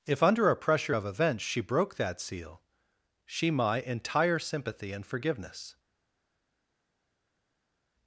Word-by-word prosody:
If 145 +2 +1
under 205 +5 +7
a - - +4
pressure 155 -1 +2
of 110 -6 0
events 105 - 0
she - - -1
broke - - 0
that - - -3
seal, 85 -4 -9 0.6
she 165 - -1
my 120 -5 +1
entire 150 +7 +1
sympathy 115 -10 -6
and 100 0 -9
forgiveness. 135 +7 -5
130 Hz, 120 wpm, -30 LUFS, 105-160 Hz, 0.6 s, under